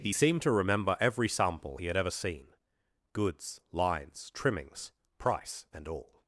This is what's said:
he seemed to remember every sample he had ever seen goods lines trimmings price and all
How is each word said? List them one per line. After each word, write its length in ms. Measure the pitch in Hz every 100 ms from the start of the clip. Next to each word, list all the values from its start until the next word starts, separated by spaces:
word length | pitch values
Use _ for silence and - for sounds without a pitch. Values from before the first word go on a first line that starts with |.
he 120 | 104
seemed 320 | 95 151 170
to 100 | 156
remember 440 | 107 92 104 95 90
every 280 | 117 117 113
sample 500 | - 95 85 76 67
he 100 | 85
had 100 | 90
ever 140 | 90
seen 380 | - 98 76 67 _ _ _ _ _ _
goods 480 | - 101 82 - - _
lines 600 | 82 90 80 69 - -
trimmings 580 | - - 85 69 - - _ _ _
price 480 | 131 110 - - -
and 160 | 78 76
all 260 | 78 - _